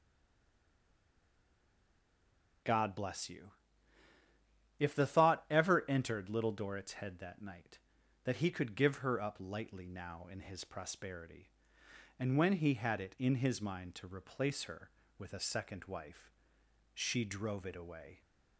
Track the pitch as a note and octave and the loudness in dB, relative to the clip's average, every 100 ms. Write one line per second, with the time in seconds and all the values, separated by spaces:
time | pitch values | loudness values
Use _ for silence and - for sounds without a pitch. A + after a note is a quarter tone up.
0 | _ _ _ _ _ _ _ _ _ _ | _ _ _ _ _ _ _ _ _ _
1 | _ _ _ _ _ _ _ _ _ _ | _ _ _ _ _ _ _ _ _ _
2 | _ _ _ _ _ _ - A2+ G#2+ G2 | _ _ _ _ _ _ 2 4 4 0
3 | G2 - - F2+ G2+ - _ _ _ - | -6 -6 -10 -12 -16 -20 _ _ _ -20
4 | - - _ _ _ _ _ _ C#3+ - | -20 -20 _ _ _ _ _ _ 0 4
5 | C3+ D#3+ D#3+ D3+ - D#3 E3 F3 - C3+ | 6 8 8 6 4 4 6 4 4 2
6 | B2+ G#2+ F#2+ A2 A2+ G#2 G2+ G2 F#2+ - | 2 -2 0 0 0 0 -4 -4 -6 -8
7 | G2+ F2+ F#2 - G2+ F2 - - _ _ | -8 -8 -12 -10 -12 -14 -18 -20 _ _
8 | _ _ - B2 F3 - B2 G2 C#3+ C#3 | _ _ -2 2 0 2 -4 4 4 4
9 | C3 A#2 G#2 - F#2+ G#2 A2+ F#2+ F2+ F2+ | 0 0 -2 -6 -8 -6 -6 -10 -10 -8
10 | F2 E2+ F2+ F#2+ F2 F#2 - - F#2 - | -8 -10 -10 -12 -10 -10 -10 -8 -8 -8
11 | G2 F2 E2 D#2 - _ _ _ - - | -8 -8 -10 -16 -20 _ _ _ -20 -20
12 | - - B2+ C3+ F3 F#3+ D3+ A#2+ A#2 G#2 | -20 -2 2 4 6 6 4 4 0 0
13 | F#2+ - B2+ C3 C3 A#2 G#2 F#2 F2+ - | -4 0 2 4 2 2 -4 -4 -8 -10
14 | F#2 F#2+ - - C#3 C#3 - E2 - _ | -10 -12 -12 -2 -2 0 -8 -10 -14 _
15 | _ - G2 G2 - A2+ - G2 F#2 F2+ | _ -14 -10 -6 -2 -4 -4 -10 -8 -8
16 | D2+ - - _ _ _ _ _ _ - | -8 -18 -20 _ _ _ _ _ _ -6
17 | - B2+ G#2 G2 G#2+ G2+ F#2 F2 E2+ D#2+ | -2 0 -2 -2 -4 -4 -6 -8 -10 -12
18 | D2 F2 _ _ _ | -14 -18 _ _ _